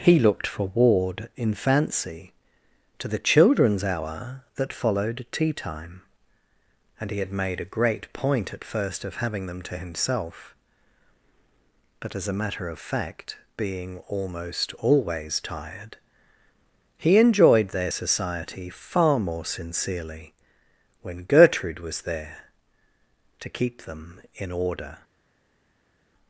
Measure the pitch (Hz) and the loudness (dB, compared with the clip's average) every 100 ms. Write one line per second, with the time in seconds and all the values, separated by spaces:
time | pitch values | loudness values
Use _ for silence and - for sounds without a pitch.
0 | - 170 110 98 - - 95 104 123 98 | 6 8 6 4 -6 -6 -4 4 6 6
1 | 92 90 110 - 113 104 135 139 156 - | 2 -4 -10 -4 -4 0 2 2 2 -4
2 | 92 82 90 _ _ _ _ _ _ _ | -6 -12 -16 _ _ _ _ _ _ _
3 | 110 104 - 151 196 233 123 101 95 85 | -6 -4 4 6 8 8 4 4 0 -2
4 | 78 80 113 131 _ - 135 - 117 101 | -4 -8 -10 -12 _ -6 -6 -2 0 0
5 | 107 120 120 - 160 147 - 78 85 90 | -2 -6 -10 -2 -2 -2 -8 -8 -12 -16
6 | _ _ _ _ _ _ _ _ _ _ | _ _ _ _ _ _ _ _ _ _
7 | 104 101 95 98 95 87 87 - 117 107 | -6 -4 -4 -2 -2 -4 -6 0 0 0
8 | - - 135 135 95 - - 113 98 - | -10 -4 0 0 -2 -10 -6 -4 -4 -4
9 | 98 - 117 104 92 90 87 87 90 82 | -10 -4 -4 -4 -6 -8 -8 -8 -8 -6
10 | - 123 85 - - _ _ _ _ _ | -2 -2 -4 -10 -20 _ _ _ _ _
11 | _ _ _ _ _ _ _ _ _ _ | _ _ _ _ _ _ _ _ _ _
12 | 107 98 92 98 107 - 87 78 - 131 | -8 -6 -4 -2 -4 -4 -8 -8 -6 -4
13 | 85 - - - _ - 101 92 90 90 | -4 -8 -16 -16 _ -6 -4 -4 -8 -12
14 | - 101 95 87 87 - - - 113 143 | -6 -4 -4 -6 -8 -6 -8 -2 4 4
15 | 95 82 78 - - 78 78 98 110 - | 2 -6 -6 -8 -6 -8 -8 -14 -16 -18
16 | _ _ _ _ _ _ _ _ _ _ | _ _ _ _ _ _ _ _ _ _
17 | 160 202 240 196 160 113 98 92 90 - | 4 6 6 8 8 8 4 -2 -2 -4
18 | 87 - 92 85 85 - 90 - - 175 | -2 -2 -2 -4 -8 -10 -12 -12 -2 2
19 | 165 135 92 82 80 - 82 85 - 90 | 4 4 0 -2 -6 -8 -6 -6 -4 -4
20 | 80 80 80 _ _ _ _ _ _ _ | -6 -12 -16 _ _ _ _ _ _ _
21 | 95 90 90 143 170 - 87 80 85 - | -12 -12 4 8 8 8 -6 -8 -10 -8
22 | - 82 80 - - _ _ _ _ _ | -6 -8 -8 -18 -20 _ _ _ _ _
23 | _ _ _ _ 95 - 123 120 - 78 | _ _ _ _ -12 -2 -4 -4 -14 -12
24 | 82 90 - - 92 87 90 80 73 82 | -14 -18 -20 -10 -6 -2 -2 -2 -10 -16
25 | _ _ _ _ _ _ _ _ _ _ | _ _ _ _ _ _ _ _ _ _
26 | _ _ | _ _